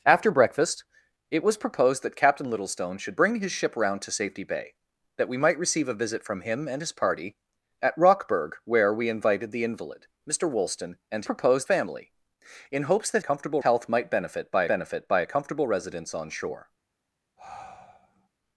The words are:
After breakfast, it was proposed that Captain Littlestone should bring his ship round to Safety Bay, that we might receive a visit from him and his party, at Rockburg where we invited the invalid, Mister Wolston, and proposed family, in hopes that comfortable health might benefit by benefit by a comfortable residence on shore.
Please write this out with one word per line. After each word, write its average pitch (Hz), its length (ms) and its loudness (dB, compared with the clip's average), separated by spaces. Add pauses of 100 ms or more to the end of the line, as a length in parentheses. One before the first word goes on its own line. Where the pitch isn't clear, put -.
After 170 260 6
breakfast, 139 520 2 (460)
it 156 140 -2
was 214 140 2
proposed 135 440 2
that - 140 -6
Captain 139 340 4
Littlestone 95 500 -4
should 101 160 -8
bring 214 240 2
his 196 120 -4
ship - 240 -2
round 101 260 0
to - 100 -10
Safety 101 320 -4
Bay, 80 300 -6 (440)
that 120 100 0
we 127 100 -6
might 147 220 2
receive 160 280 0
a 123 60 -4
visit 110 300 -4
from 95 180 -6
him 113 260 -4
and 139 140 -6
his 160 140 -8
party, 90 420 -2 (460)
at 131 180 0
Rockburg 113 680 4
where 107 300 4
we 117 140 -2
invited 107 420 0
the 117 140 -4
invalid, 92 420 -8 (180)
Mister 156 220 -2
Wolston, 92 480 -4 (160)
and 107 140 -4
proposed 135 440 2
family, 110 480 -4 (580)
in 139 140 -4
hopes 185 260 0
that 208 140 -2
comfortable 147 420 -2
health 120 280 2
might 117 240 0
benefit 87 400 -4
by 92 160 2
benefit 87 400 -4
by 92 140 2
a 82 40 -2
comfortable 143 420 -2
residence 87 460 -4
on 80 160 -8
shore. - 400 -10 (1900)